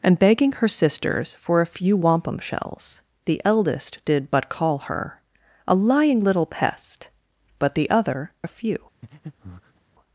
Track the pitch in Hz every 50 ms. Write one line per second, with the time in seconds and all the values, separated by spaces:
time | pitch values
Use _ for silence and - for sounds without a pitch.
0 | - 185 180 - 190 196 226 - 277 277 269 - 233 214 - - 170 147 - -
1 | - 151 - - 156 - - - - - 170 170 170 - - - 180 190 208 190
2 | 165 165 165 170 - - - - - - - - - - - - - - - -
3 | _ _ _ _ _ - 160 - - 202 214 220 202 156 123 139 - - - -
4 | _ - 151 143 139 - - 135 - - - - 160 160 147 139 - - - -
5 | - - - _ _ _ _ _ _ _ _ _ _ - 180 190 202 226 262 294
6 | 302 302 269 226 202 196 190 180 160 - - - - - - - - - - _
7 | - - _ _ _ _ _ _ _ _ _ _ 143 143 - 160 151 - 196 226
8 | 208 - 131 131 143 - _ _ - - _ - - 220 180 - - - _ _
9 | - - 139 151 _ 156 _ _ _ 95 90 90 _ _ _ _ _ _ _ _
10 | _ _